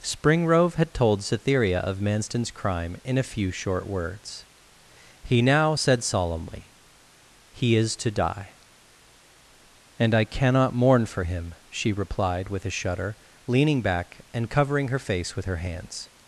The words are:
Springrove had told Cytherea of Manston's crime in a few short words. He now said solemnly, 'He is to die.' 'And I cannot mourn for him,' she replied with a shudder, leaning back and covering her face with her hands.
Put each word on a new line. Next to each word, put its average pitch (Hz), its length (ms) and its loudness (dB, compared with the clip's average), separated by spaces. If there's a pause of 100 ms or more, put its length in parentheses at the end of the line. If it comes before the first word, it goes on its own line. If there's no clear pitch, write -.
Springrove 165 720 2
had 160 180 0
told 107 300 2
Cytherea 113 560 0
of 95 220 -4
Manston's 107 500 -2
crime 87 520 -4
in 127 140 -2
a 131 60 0
few 98 280 -2
short 90 360 -4
words. 92 580 -8 (800)
He 120 180 4
now 151 340 4
said 131 300 2
solemnly, 87 680 -4 (800)
'He 117 220 2
is 110 220 0
to 117 140 -2
die.' 95 400 -4 (1500)
'And 117 160 4
I 110 100 4
cannot 131 480 2
mourn 123 320 6
for 98 200 -4
him,' 85 300 -6 (140)
she - 220 -2
replied 95 580 -2
with 98 160 -6
a 95 60 -4
shudder, 92 460 -6 (300)
leaning 139 340 2
back 90 400 -2 (120)
and 117 160 -4
covering 143 400 0
her 131 100 -2
face 90 360 -4
with 98 100 -6
her 92 120 -2
hands. - 520 -10 (180)